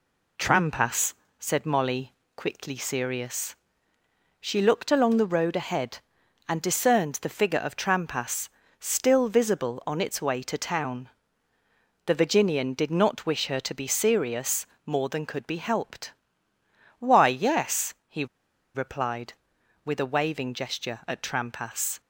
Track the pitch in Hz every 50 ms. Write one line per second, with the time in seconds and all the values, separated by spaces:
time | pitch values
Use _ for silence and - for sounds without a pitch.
0 | _ _ _ _ _ _ _ - - - 151 185 175 151 - - 117 120 - -
1 | - - - _ _ _ _ _ - - 160 147 - 156 147 139 131 127 127 127
2 | 135 - _ _ _ _ _ - - 175 - - - 151 135 123 - - 139 131
3 | 127 127 127 123 123 123 - - - - - _ _ _ _ _ _ _ _ _
4 | _ _ _ _ _ _ _ _ - - - 208 196 214 - - - - 294 277
5 | 247 233 226 226 220 185 175 170 165 170 170 180 - - 180 151 127 123 - -
6 | _ _ _ _ _ _ _ _ _ - 165 165 - 185 170 - - 254 247 220
7 | 170 147 135 - - 156 - - 214 185 160 - - 143 - - - 196 185 185
8 | 170 - - 127 120 - - - - - _ _ _ _ _ _ - - - -
9 | - 254 262 262 247 226 196 233 240 214 196 - 135 120 120 127 - - 151 165
10 | 190 - - - 156 139 127 127 127 - - 147 - - 175 160 147 131 127 123
11 | 127 - _ _ _ _ _ _ _ _ _ _ _ _ _ _ _ _ _ _
12 | _ - 165 147 165 156 - 208 208 185 156 139 131 131 131 - 156 143 160 175
13 | 208 214 - - - 160 151 - - - 139 131 - - - - 139 127 - -
14 | - 220 233 208 147 120 117 120 131 - - - - _ _ _ _ 156 147 139
15 | 135 131 - 156 156 - - 143 120 - 156 170 - - 233 196 - _ - -
16 | - - _ _ _ _ _ _ _ _ _ _ _ _ _ _ _ - _ _
17 | 240 254 254 196 151 127 127 131 175 254 320 226 139 - - - - - - _
18 | _ _ - 160 143 131 _ _ _ _ _ _ _ _ _ 131 131 _ - 143
19 | 131 120 120 117 120 - - _ _ _ _ _ _ _ _ _ _ 147 147 143
20 | 139 127 139 147 151 160 156 - 131 127 123 - 131 - - - - 127 117 110
21 | - - 127 - - - - 127 120 120 - - 120 113 - - - - - -
22 | _